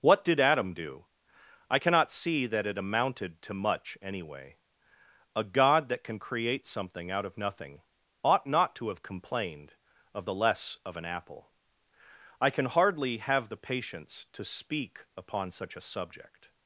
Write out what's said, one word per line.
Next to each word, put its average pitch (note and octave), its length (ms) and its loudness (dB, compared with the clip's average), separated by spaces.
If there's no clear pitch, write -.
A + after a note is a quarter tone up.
What D3+ 220 8
did E3 160 4
Adam C3 340 4
do? D2+ 320 -10
I C3 80 4
cannot E3+ 340 4
see D#3 360 -2
that G#2+ 200 0
it G2+ 120 -2
amounted G2+ 640 -2
to - 120 -10
much G2 480 -2
anyway. D#2 540 -10
A A2+ 80 0
god C3+ 460 4
that B2 160 -4
can A2 140 -6
create A#2+ 460 -4
something F2+ 460 -8
out G2+ 140 -2
of F#2+ 120 -10
nothing E2 440 -8
ought D#3 240 4
not D#3 300 0
to A#2 100 -6
have G2 160 -6
complained F2+ 680 -8
of G2 120 -8
the F#2+ 120 -4
less G#2+ 500 0
of F2 120 -10
an E2 80 -8
apple. - 440 -10
I C3+ 120 4
can C3+ 140 0
hardly D3+ 520 2
have A#2 320 0
the G#2+ 80 -10
patience - 760 -8
to G2+ 120 -8
speak - 640 -8
upon F#2+ 320 -6
such - 260 -10
a F2+ 60 -14
subject. - 680 -10